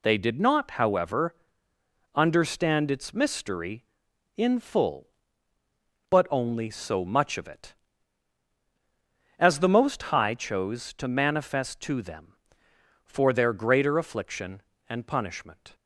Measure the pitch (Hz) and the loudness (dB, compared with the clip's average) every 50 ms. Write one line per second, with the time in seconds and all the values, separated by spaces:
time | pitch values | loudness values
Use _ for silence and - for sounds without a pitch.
0 | - 107 110 107 92 117 113 135 202 247 294 302 - - - - 120 110 101 90 | 4 2 2 2 2 -2 0 2 2 2 2 2 -2 -4 -2 0 0 2 2 0
1 | 85 82 98 127 160 170 _ _ _ _ _ _ _ _ _ _ _ _ _ _ | -2 -2 -2 -4 -4 -4 _ _ _ _ _ _ _ _ _ _ _ _ _ _
2 | _ _ _ 143 156 165 156 175 165 - - - 180 160 156 151 151 143 139 135 | _ _ _ 2 2 4 4 2 0 0 -2 -2 0 0 0 0 0 -2 -4 -6
3 | - - - 135 294 285 - - - - 95 87 85 90 107 117 _ _ _ _ | -6 -10 -2 -2 -2 -2 -2 -8 -8 -8 -6 -6 -6 -8 -10 -12 _ _ _ _
4 | _ _ _ _ _ _ _ - 226 247 247 240 - - - 208 131 85 71 67 | _ _ _ _ _ _ _ -2 0 0 0 -2 -4 -2 0 0 0 0 -2 -8
5 | - _ _ _ _ _ _ _ _ _ _ _ _ _ _ _ _ _ _ _ | -16 _ _ _ _ _ _ _ _ _ _ _ _ _ _ _ _ _ _ _
6 | _ _ 185 185 175 - 143 131 120 120 117 113 113 110 - - - - 107 95 | _ _ 4 4 4 4 0 0 0 0 -2 -4 -4 -6 -8 -12 -6 -4 -2 -2
7 | 90 90 110 139 147 - - - 78 - 69 _ - - _ _ _ _ _ _ | -2 2 2 2 2 2 -4 -10 -10 -12 -18 _ -20 -20 _ _ _ _ _ _
8 | _ _ _ _ _ _ _ _ _ _ _ _ _ _ _ _ _ _ _ _ | _ _ _ _ _ _ _ _ _ _ _ _ _ _ _ _ _ _ _ _
9 | _ _ _ _ _ _ _ - 170 180 151 143 175 185 190 226 269 285 - - | _ _ _ _ _ _ _ 4 4 4 4 4 2 6 6 6 4 4 0 -6
10 | - - 156 139 107 104 113 - - - 110 95 95 98 117 120 - - - - | -6 0 2 2 2 2 0 -4 -6 -4 -2 -2 -2 -2 -4 -8 -10 -16 -10 -8
11 | 139 127 123 135 139 147 151 151 143 - - 135 131 - - - - - 143 127 | -6 -2 0 0 0 0 0 -2 -6 -4 -4 -4 -4 -6 -10 -12 -6 -6 -4 -4
12 | 98 87 78 78 80 90 _ _ _ _ _ _ _ _ _ _ _ _ _ _ | -6 -8 -12 -14 -18 -20 _ _ _ _ _ _ _ _ _ _ _ _ _ _
13 | _ _ - - 135 135 123 123 120 120 113 92 107 117 127 135 139 147 143 165 | _ _ -2 2 2 4 4 4 2 2 0 -2 2 2 2 4 4 2 0 -2
14 | 156 - - 110 95 - - - 95 90 95 95 _ _ _ _ _ _ 117 120 | -4 -4 -8 -8 -8 -8 -10 -10 -10 -10 -12 -16 _ _ _ _ _ _ -10 -10
15 | 113 - - 131 107 90 - - - 82 80 _ _ - - _ _ | -6 -4 -4 -2 -2 -4 -10 -12 -16 -18 -20 _ _ -20 -20 _ _